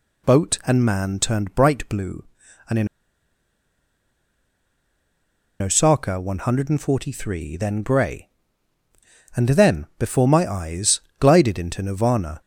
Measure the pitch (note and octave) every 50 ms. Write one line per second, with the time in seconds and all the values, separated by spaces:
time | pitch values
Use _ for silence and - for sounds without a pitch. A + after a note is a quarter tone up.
0 | _ _ _ _ _ - B2 D3 F3+ - - - - - B2+ B2+ A#2+ A#2 G2+ F#2+
1 | F#2+ F#2+ G2 G2 - - A2+ G#2+ G2+ F#2 _ - C3 D3+ D3 A2+ - - G#2+ G2+
2 | F#2+ F2+ - - - - _ _ _ - - _ _ - A2+ A2 G#2 G#2 _ _
3 | _ _ _ _ _ _ _ _ _ _ _ _ _ _ _ _ _ _ _ _
4 | _ _ _ _ _ _ _ _ _ _ _ _ _ _ _ _ _ _ _ _
5 | _ _ _ _ _ _ _ _ _ _ _ _ G2 F#2+ - - - D#3 D3+ -
6 | - G#2+ F#2 F#2 F#2 F#2+ F#2+ F#2 - A#2 A#2+ C3+ C#3 C#3 D3+ C#3+ - - C#3 B2
7 | - C#3+ B2+ - - A2+ F#2+ E2 D#2+ D2 D#2 F2 G#2+ G#2 G#2 G#2+ G#2 - C3 C3+
8 | A#2 D#2 - - - _ _ _ _ _ _ _ _ _ _ _ _ _ _ _
9 | _ _ _ _ _ _ - B2+ B2 A#2+ C#3 F3+ G#3 E3+ G2+ D2+ D2 _ _ _
10 | A#2 - - C3+ B2+ C3 D3+ E3 F3+ A2+ G2 F#2+ E2+ D#2+ E2 F2+ G#2 - - -
11 | _ _ _ _ - C#3 D#3 F3+ D#3 A#2 F2+ F#2 E2+ E2+ - - G2 G2 G2 F#2
12 | A2+ A#2+ B2 A2 F2+ D2+ D2 - _